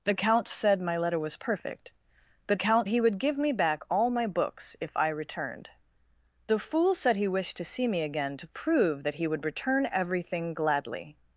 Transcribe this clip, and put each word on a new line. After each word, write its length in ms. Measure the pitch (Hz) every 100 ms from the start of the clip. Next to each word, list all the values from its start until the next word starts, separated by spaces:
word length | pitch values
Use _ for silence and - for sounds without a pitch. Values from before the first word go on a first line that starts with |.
The 120 | -
count 320 | 196 214 233 -
said 340 | - 214 196
my 160 | 175 170
letter 220 | 170 165
was 180 | 156 -
perfect, 560 | - 202 - - - _ _ _ _ _ -
but 100 | 202
count 320 | 202 226 196
he 120 | 240
would 200 | 226 196
give 180 | 277 277
me 140 | 294
back 320 | 220 165 151 -
all 220 | 185 240
my 160 | 240 226
books 500 | 175 - - - -
if 180 | 160 -
I 120 | 156
returned. 600 | 156 151 - 135 - - _ _ _ _ _ _ _ -
The 100 | 214
fool 380 | - 311 359 370
said 200 | 254 202
he 120 | 202
wished 280 | 185 185 -
to 60 |
see 220 | 170 - 247
me 160 | 180
again 340 | 156 147 139 139
to 100 | 160
prove 560 | - - 330 180 143
that 100 | 143
he 140 | 147 165
would 180 | 151 151
return 420 | - - 269 277
everything 640 | 190 175 180 175 170 170 160
gladly. 640 | 156 143 117 117 151 - _